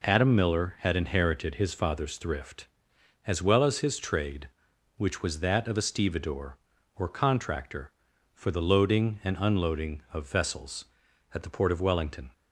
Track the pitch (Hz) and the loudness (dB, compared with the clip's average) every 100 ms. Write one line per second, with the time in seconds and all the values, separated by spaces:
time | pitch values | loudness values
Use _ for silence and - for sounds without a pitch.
0 | 104 101 131 113 90 82 87 - 92 87 | 4 4 6 6 4 2 -2 -2 0 0
1 | 82 98 85 78 80 - 98 - 87 76 | 2 2 2 0 -6 -4 -4 -2 -2 -2
2 | 76 - 87 73 - - - _ _ _ | -6 -8 -6 -6 -8 -18 -20 _ _ _
3 | _ _ - 87 92 117 143 - 147 - | _ _ -4 0 4 6 4 2 -2 -4
4 | - 82 73 71 - _ _ _ _ _ | -2 -2 -2 -8 -14 _ _ _ _ _
5 | 101 - 90 78 90 104 117 107 - - | -4 -2 -6 -2 0 0 0 -4 -2 0
6 | 98 82 78 69 69 - _ _ _ - | 0 0 -4 -6 -10 -16 _ _ _ -6
7 | 90 - 139 127 - 73 - 73 67 _ | -6 0 0 2 -2 -6 -6 -12 -12 _
8 | _ _ _ _ 104 85 85 98 98 107 | _ _ _ _ -2 0 4 6 6 4
9 | 113 104 95 92 104 101 85 78 78 76 | 2 -2 -4 0 2 2 0 -2 -4 -8
10 | _ 80 73 92 82 76 69 - - _ | _ -10 -2 0 0 -6 -12 -14 -14 _
11 | _ _ _ 85 87 - 95 85 95 90 | _ _ _ -12 -10 0 0 2 2 2
12 | 78 - 67 _ _ | -2 -8 -16 _ _